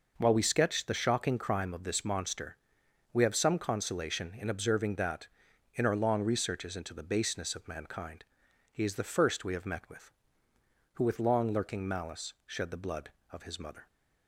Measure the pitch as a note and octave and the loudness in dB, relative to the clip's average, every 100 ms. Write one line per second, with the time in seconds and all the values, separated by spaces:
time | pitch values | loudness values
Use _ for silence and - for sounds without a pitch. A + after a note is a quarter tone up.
0 | _ - A#2 A2 - - D#3+ - - G#2+ | _ 2 4 6 4 4 2 0 -4 0
1 | - B2 - B2 - G2 F#2+ F2 F2+ - | 2 2 2 0 0 0 0 -4 -4 -4
2 | G#2 G2 F2+ - D2+ - _ _ _ _ | 0 -2 -2 -6 -10 -12 _ _ _ _
3 | _ A#2+ A2+ - D#3 F3 - G#2+ - F2+ | _ 4 4 6 2 2 0 -2 -2 -4
4 | D#2+ - E2+ G#2 G#2+ G2 A2 A2 G#2+ G2 | -4 -4 -6 -6 -4 0 2 2 2 0
5 | F2+ D#2+ - _ _ _ _ - A#2+ G#2 | -2 -2 -12 _ _ _ _ 2 2 4
6 | A2 G#2+ G#2 A#2+ - F2+ F2+ F#2 E2+ E2 | 4 4 2 0 0 -4 -6 -10 -10 -12
7 | D#2+ G#2 A2 - E2 E2+ - D#2+ D2+ - | -2 0 0 -2 -6 -8 -8 -10 -8 -10
8 | E2 E2 - _ _ _ _ - G#2+ G2 | -10 -12 -20 _ _ _ _ -2 -2 -2
9 | A2 - C#3+ - G2 F2+ F#2+ E2+ - - | -2 4 4 2 -4 -4 -4 -6 -8 -20
10 | - _ _ _ _ _ _ _ _ - | -20 _ _ _ _ _ _ _ _ 0
11 | A#2+ A2 A#2 A#2+ A#2 G#2 G2 G2+ F#2+ F#2 | 0 2 2 4 4 0 -2 -4 -2 -4
12 | E2 D#2 - - - - F2 F2 F#2 D#2+ | -4 -10 -12 -14 -12 -6 -6 -6 -6 -6
13 | - _ _ - - E2 D#2 - - _ | -8 _ _ -14 -12 -10 -10 -14 -20 _
14 | _ _ | _ _